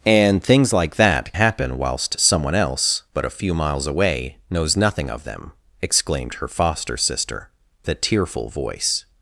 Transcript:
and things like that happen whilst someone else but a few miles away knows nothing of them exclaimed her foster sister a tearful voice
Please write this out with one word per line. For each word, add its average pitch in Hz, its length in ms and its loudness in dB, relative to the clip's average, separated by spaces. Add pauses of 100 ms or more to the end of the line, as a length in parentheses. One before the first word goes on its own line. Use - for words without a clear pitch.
and 104 380 6
things 131 300 4
like 85 220 0
that 85 400 2
happen 67 460 0
whilst 65 420 -4
someone 76 340 2
else 80 500 -2 (120)
but 67 100 -2
a - 100 -6
few 90 200 -2
miles 73 320 -2
away 71 500 -2 (140)
knows 82 260 0
nothing 98 320 2
of 57 140 -8
them - 300 -14 (280)
exclaimed - 540 -2
her 69 120 -8
foster 78 500 -2
sister - 520 -6 (380)
a 78 80 -2
tearful 85 540 -2
voice - 560 -4 (160)